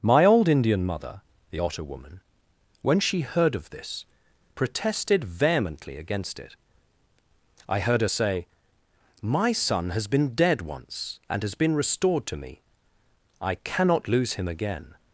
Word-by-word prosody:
My 120 - +7
old 220 -2 +8
Indian 115 -10 +4
mother, 85 -3 -6 0.3
the - - -5
Otter 85 -1 -3
woman, 70 +5 -14 0.6
when 150 +9 +3
she 190 -2 +2
heard 160 +3 +2
of - - -7
this, - - -9 0.5
protested 205 - 0
vehemently 95 - -1
against 90 +3 -6
it. - - -16 1.1
I 100 +1 -1
heard 120 +2 +2
her 110 - +2
say, 95 -4 0 0.8
"My 205 - +2
son 90 - 0
has 110 +1 -3
been 140 +1 +1
dead 170 0 +4
once, 75 -7 -9
and 100 +2 -2
has 105 -2 -4
been 160 -1 +2
restored 165 +2 +1
to - - -5
me; 65 -2 -13 0.8
I - - -2
cannot 180 -3 +1
lose 120 -1 +2
him 90 -3 -5
again." 85 +1 -7
115 Hz, 145 wpm, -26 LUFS, -, 1.1 s, old